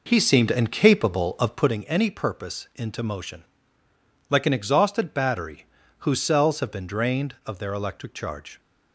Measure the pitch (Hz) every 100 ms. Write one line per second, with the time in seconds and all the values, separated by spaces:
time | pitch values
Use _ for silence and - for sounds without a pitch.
0 | - 233 - 127 110 123 113 - 214 208
1 | 104 90 87 - 120 - 139 107 - 165
2 | 220 - - - 90 - - - 113 107
3 | 117 101 87 80 _ _ _ _ _ _
4 | _ _ _ 143 156 127 101 143 196 -
5 | 175 - 135 104 80 76 _ _ _ _
6 | - 135 - 147 151 147 127 101 92 104
7 | 123 127 139 - - 95 101 101 101 -
8 | - - 95 73 - - _ _ _